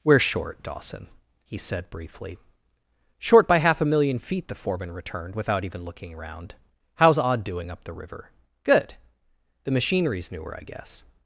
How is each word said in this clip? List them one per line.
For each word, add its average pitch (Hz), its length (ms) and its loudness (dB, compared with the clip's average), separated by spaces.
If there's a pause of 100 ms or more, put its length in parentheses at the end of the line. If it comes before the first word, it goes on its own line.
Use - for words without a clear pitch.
"We're 147 160 8
short, - 440 -2
Dawson," - 440 -8 (380)
he 110 120 -10
said 90 320 -4
briefly. 87 500 -12 (800)
"Short - 280 8
by 175 120 6
half 160 220 4
a 160 40 2
million 147 340 2
feet," - 280 -6
the - 80 -8
foreman 90 360 -6
returned, 87 440 -10
without 104 280 -2
even 90 220 -8
looking 85 280 -14
around. 80 420 -14 (400)
"How's 160 220 6
Odd 123 260 0
doing 87 260 -6
up 85 140 -14
the 82 100 -12
river?" - 380 -14 (320)
"Good. - 320 2 (680)
The 139 80 -4
machinery's 131 600 0
newer, 82 280 -10
I - 40 -16
guess." - 400 -14 (220)